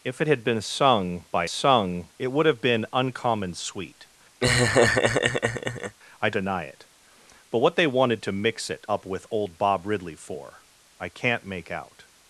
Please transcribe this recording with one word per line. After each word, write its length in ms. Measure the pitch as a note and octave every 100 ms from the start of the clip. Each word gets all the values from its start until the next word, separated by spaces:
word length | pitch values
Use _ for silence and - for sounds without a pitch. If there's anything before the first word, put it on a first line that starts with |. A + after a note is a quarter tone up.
"If 160 | C3 -
it 80 | D#3
had 160 | C3+
been 180 | A#2 A2+
sung 640 | - - C#3+ A2+ F2+ F2 -
by 160 | F2+
sung, 680 | E2+ - D3 B2 F#2+ F2 - -
it 140 | B2+
would 160 | C#3 D#3+
have 120 | C3
been 280 | B2+ A2+ G#2+
uncommon 600 | B2+ C3 - B2 A2 F#2
sweet, 540 | E2+ - G#2 C#2+ - - _ - _ B2 B2 A#2 B2 A#2 - A2+ A#2 B2 B2+ A#2 A#2 - A#2+ G2+ - - -
I 80 | G#2+
deny 300 | G#2 F#2+ F#2+
it; 240 | C#2+ - - _ _ - - - _
but 80 | A#2
what 180 | D3+ D3+
they 100 | D#3+
wanted 360 | B2+ B2+ G#2+
to 100 | -
mix 380 | G2 A2 - -
it 160 | D#2 -
up 160 | G#2
with 220 | F#2+ F#2 -
'Old 300 | A2 G2+ E2+
Bob 260 | G2+ F#2+
Ridley' 300 | F#2+ G#2 F2
for, 480 | D2+ - D#2 B1+ - _ _ _ _
I 100 | F2+
can't 340 | - B2+ A#2
make 260 | F#2+ F#2 E2
out. 360 | E2+ B1+ - - _